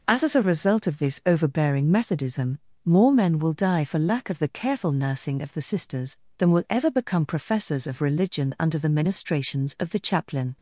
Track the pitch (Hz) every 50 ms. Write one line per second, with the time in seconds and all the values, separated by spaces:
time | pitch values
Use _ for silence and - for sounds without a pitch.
0 | _ - 226 254 320 311 - 277 202 185 170 156 - 196 214 220 - 190 147 -
1 | 147 139 - - _ 185 175 156 165 139 - 160 151 147 139 139 139 151 185 226
2 | 233 - - 143 139 127 - 139 127 127 139 - _ - - _ _ 165 170 185
3 | 226 269 285 247 196 175 165 156 156 160 156 - 196 185 180 165 147 - - 156
4 | 156 175 226 254 - - 170 - - 147 - - - 262 277 254 - 170 139 135
5 | 135 135 135 - - 151 139 139 143 139 _ 156 143 - 214 180 - - - 127
6 | 127 135 - _ - - - - 185 175 170 170 - - - 254 - 320 254 262
7 | 247 - 185 175 151 - - 147 - - 220 214 - - 151 135 127 151 131 -
8 | 151 143 143 156 190 185 - - 139 135 - - 165 160 156 156 151 156 151 151
9 | 156 185 196 - - - 170 143 135 - - 139 135 143 - - 180 165 - 202
10 | - - 196 165 - - - 135 127 127 127 _